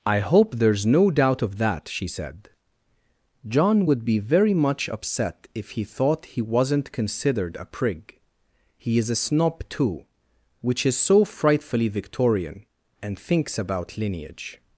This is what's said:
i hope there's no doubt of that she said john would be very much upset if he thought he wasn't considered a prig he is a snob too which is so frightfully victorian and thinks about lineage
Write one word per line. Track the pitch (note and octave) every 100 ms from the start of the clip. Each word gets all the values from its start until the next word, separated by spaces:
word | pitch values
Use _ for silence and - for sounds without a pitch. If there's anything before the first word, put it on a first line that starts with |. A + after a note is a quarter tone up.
i | G#2 G#2
hope | F#2+ F3+ A3
there's | A#2 A2+ G2+
no | G#2+ D3 G3
doubt | C#3+ C3 C3
of | G#2 G2
that | A2 E2 -
she | - F2+
said | - D2 D#2+ - _ _ _ _ _ _ _ _ _ A2
john | B2+ F#3+ A3
would | F3 B2+
be | A2+ G#2+
very | G#2+ E3 G#3+
much | F#3 C#3 C#3 -
upset | A2 - - G2+ - -
if | A2+ -
he | -
thought | G2+ - C3+ D#3 - -
he |
wasn't | A2 A#2 C3 C#3+ C#3
considered | - G#2+ - C#3+ A#2 F2 E2
a |
prig | - - B2 E2 - _ _ _ _ _ _ _
he | A#2+ A#2
is | A2+
a | A2+
snob | - D3+ E3 E3 -
too | - B2+ E2 - _ _ _ _ _
which | A#2+ B2 C#3
is | A#2+
so | - G3+
frightfully | G#3 - D3+ D3 - A#2+ A2+
victorian | G2+ - - B2 G#2 D#2+ F#2 - _ _ _
and | G#2 G2
thinks | - E3+ D3 -
about | F#2 F#2 E2+ -
lineage | G#2+ F2+ D2 - - - _